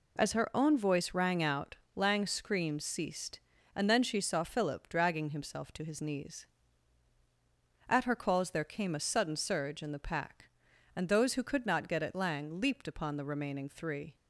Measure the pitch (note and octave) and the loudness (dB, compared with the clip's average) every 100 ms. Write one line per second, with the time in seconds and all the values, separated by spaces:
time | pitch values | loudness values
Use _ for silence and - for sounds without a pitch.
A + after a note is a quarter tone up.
0 | _ - G#3 A3 - - D4 C#4+ G3+ F3+ | _ 0 2 2 0 4 6 6 6 4
1 | E3+ F3+ F3+ F3+ D#3 C#3 - - _ - | 2 2 2 2 2 0 -4 -14 _ 0
2 | G3 G#3 G3+ - - G3 E3 D3 - - | 2 2 0 -4 -2 0 0 -2 -4 -4
3 | D3+ - - - _ _ _ - G3+ A#3 | -4 -6 -10 -12 _ _ _ 0 4 4
4 | B3 G3+ - E3 E3+ B3+ F3+ A2 - E3 | 4 0 0 -2 0 0 0 -2 -2 2
5 | F3 D#3+ D3+ D3 C#3 C#3+ C#3+ - D#3 D3+ | 2 2 -4 -4 -6 -8 -10 -10 -10 -6
6 | D3+ C#3+ - - - _ _ _ _ _ | -4 -4 -8 -16 -18 _ _ _ _ _
7 | _ _ _ _ _ _ _ _ - B3+ | _ _ _ _ _ _ _ _ 0 0
8 | B3 A#3 - F#3 F#3 D#3+ D3+ - G3 D3+ | 2 0 2 2 2 -2 -2 -4 -2 -2
9 | - A#3+ F3 D#3 - F3 C#3+ D3 D3+ D3 | 0 0 0 -2 -2 -2 -2 -6 -8 -8
10 | - D#3 - - - _ _ _ _ - | -4 -4 -6 -16 -20 _ _ _ _ -4
11 | F3+ G#3 B3+ C4 A#3+ C#4 A#3 D#3+ E3+ D#3+ | 2 4 4 0 0 0 2 0 0 -2
12 | D#3 F#3 F#3 D3 D3+ E3+ C#4 B3+ - - | -2 -2 -2 -2 -4 0 0 0 -8 -6
13 | D3+ D3 C#3 D3 C#3+ C#3 C#3 - E3 C#3+ | -4 -2 -4 -4 -4 -4 -8 -6 -6 -6
14 | D#3+ - | -8 -14